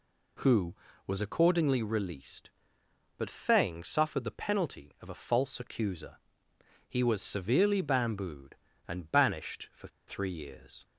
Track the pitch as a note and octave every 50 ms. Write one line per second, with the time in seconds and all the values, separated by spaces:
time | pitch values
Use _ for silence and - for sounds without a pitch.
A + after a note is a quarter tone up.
0 | _ _ _ _ _ _ _ - - C#3 B2 G#2+ F2+ E2+ F2 _ - - - -
1 | _ - G2 F#2+ G#2 - - - E3 E3+ F3 E3+ D#3+ C#3+ C3+ B2 A2+ G#2 A2+ G#2+
2 | G2+ F2+ D#2 C2+ - - - - _ - _ _ _ _ _ _ _ _ _ _
3 | _ _ _ - A2+ - - - - - A#3 G#3 C3 F#2 E2 E2 E2+ - - D3+
4 | D#3 D3+ - C#3 A2+ A#2 - - - - G#3 G#3 F3 - - E2+ C#2+ C#2+ - _
5 | - F#2 F2+ - - - B2 B2 C3+ - - - B2 _ - - A2 G2+ F#2 D#2+
6 | D#2 - - _ _ _ _ _ _ _ _ _ _ _ _ _ _ _ - B2
7 | B2 A#2+ A2+ G2 - - - G2+ F2+ G2+ B2 D#3+ G3+ G#3 G#3 G3 E3 C#3 C3+ B2+
8 | A#2+ A2+ G#2+ F#2+ G2 F2 D2+ C#2 C2+ C2+ - _ _ _ _ _ _ - F2 F2
9 | E2 D#2 - C#3+ C#3 A#2 F#2 D#2 - - - - - - _ - - - _ _
10 | _ - - - G2 F#2+ F2+ D#2+ D2 C#2 C2+ C2+ C#2+ - - - - _ _